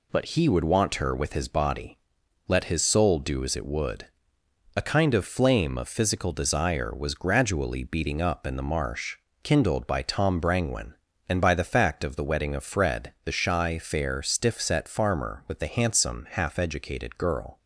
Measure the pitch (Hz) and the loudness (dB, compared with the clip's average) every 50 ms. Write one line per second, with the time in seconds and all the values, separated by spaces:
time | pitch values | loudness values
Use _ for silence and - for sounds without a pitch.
0 | _ _ - 78 - - - 151 170 151 95 82 76 80 90 95 98 - - - | _ _ -2 -2 -2 0 0 2 4 6 4 4 4 4 4 4 4 2 0 -2
1 | 73 65 65 64 73 - - 78 67 - - 80 73 71 67 64 64 - - _ | 0 0 0 0 -2 -2 -2 -4 -6 -2 0 0 0 0 -2 -4 -8 -14 -18 _
2 | _ _ _ _ _ _ _ _ _ - 92 90 - - 85 80 - - - 107 | _ _ _ _ _ _ _ _ _ 0 0 0 2 0 -2 0 0 2 4 6
3 | 107 101 87 76 71 - 71 65 65 64 - - 50 69 73 78 73 64 52 - | 6 6 4 2 0 -2 -2 -2 -2 -4 -4 -6 -6 -4 -2 -2 -2 -2 -4 -8
4 | - - _ _ _ _ _ _ _ _ _ _ _ - _ 104 - - - 151 | -14 -20 _ _ _ _ _ _ _ _ _ _ _ -6 _ -6 -4 0 2 2
5 | 165 151 117 98 85 - - - 127 131 131 113 82 69 64 64 60 - - - | 4 4 2 2 0 -2 0 2 4 6 6 4 4 0 -2 -4 -6 -6 -2 0
6 | 113 - - - - 90 76 - 71 69 78 76 82 90 85 69 58 55 60 64 | 0 0 0 0 -2 -4 -2 -2 -2 0 0 2 2 0 0 0 -2 -4 -4 -6
7 | 71 73 73 - - 87 98 127 131 104 95 73 67 60 62 65 62 - - 80 | -4 -6 -6 -4 -2 2 4 4 4 2 0 -2 -2 -2 -4 -6 -6 -2 -2 -2
8 | 87 87 71 76 87 87 76 - - 69 65 67 67 71 78 82 71 60 57 - | -2 -2 -2 0 0 -2 -2 -2 -6 -6 -6 -4 -4 -2 -2 -2 -2 -2 -4 -6
9 | - - - _ _ _ _ _ _ - 151 147 120 92 71 64 62 - 73 67 | -8 -10 -10 _ _ _ _ _ _ 2 4 4 4 4 2 0 -2 -2 -4 -2
10 | 65 - - - 98 95 92 85 80 85 90 92 85 69 60 52 53 - - _ | -2 -4 -2 0 2 2 2 2 2 2 2 2 0 -2 -6 -8 -10 -12 -16 _
11 | _ _ _ _ _ - 92 92 90 92 90 82 85 - - 127 110 80 71 _ | _ _ _ _ _ -2 0 4 4 4 4 4 0 0 2 2 2 2 0 _
12 | 87 73 69 - 73 71 78 73 73 71 71 69 - - - 101 95 80 60 57 | -6 -6 -4 -4 -2 0 0 0 0 -2 -4 -4 -6 -4 0 2 2 2 0 -2
13 | - - _ _ _ 85 85 - - - 90 85 85 82 82 82 - - - 78 | -8 -14 _ _ _ -6 -4 -2 0 0 0 0 0 0 -2 -4 -6 -4 -2 -2
14 | 69 67 65 69 - - - - - 117 - - - - 87 76 - - - - | -2 -2 -4 -4 -4 -4 -2 0 0 0 0 0 -2 0 0 -2 -2 -4 -2 0
15 | 110 104 95 73 58 53 52 - - - - _ 76 73 - - 117 113 - - | 0 2 2 0 -2 -6 -8 -10 -10 -10 -6 _ -6 -4 0 0 0 2 2 0
16 | - 65 60 60 67 - - - 87 73 - - 87 80 76 71 - - 76 57 | 0 0 -4 -8 -12 -8 -4 -4 -4 -2 0 -2 -2 -2 -2 -8 -8 -6 -8 -6
17 | - 60 - - - 87 76 60 - - - _ _ | -8 -10 -6 -2 -2 0 0 -2 -6 -10 -16 _ _